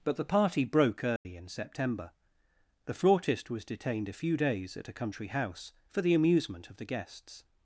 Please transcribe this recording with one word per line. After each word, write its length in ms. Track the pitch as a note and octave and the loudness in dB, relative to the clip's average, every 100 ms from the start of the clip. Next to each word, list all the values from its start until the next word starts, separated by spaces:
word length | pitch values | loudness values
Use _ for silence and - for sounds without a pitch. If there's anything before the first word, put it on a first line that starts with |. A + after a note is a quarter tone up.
But 120 | - | -2
the 100 | C3 | -2
party 400 | A#2+ G3+ G3+ - | 2 4 4 2
broke 380 | B2 D#3 C3+ G#2 | 4 4 4 2
early 320 | B2 A#2 F#2 | -2 -4 -6
in 120 | F2 F2+ | -14 -12
September. 640 | - G#2 - C3 G#2 F2 _ _ _ _ _ _ _ | -10 -10 -4 -2 -4 -8 _ _ _ _ _ _ _
The 80 | - | -10
flautist 560 | - F#3 F#3+ - A2+ - | 2 4 6 4 -2 -4
was 160 | A2+ | -8
detained 440 | - A2 C3+ A2 G2+ | -6 -6 -4 -4 -4
a 40 | |
few 220 | - E3 | -4 -2
days 400 | D#3 D3 G#2 F#2 | 0 0 0 -6
at 140 | - G2 | -10 -12
a 40 | |
country 340 | - A2+ - G#2 | -6 -6 -6 -6
house, 460 | C#3 A2 F2 - _ _ | -4 -4 -8 -16 _ _
for 140 | - | -2
the 140 | F3 | 4
amusement 540 | E3 D#3+ E3+ - F2 - | 4 6 4 2 -10 -14
of 80 | - | -14
the 80 | |
guests. 580 | A2 B2 F2+ - - - _ _ | -6 -6 -6 -14 -18 -20 _ _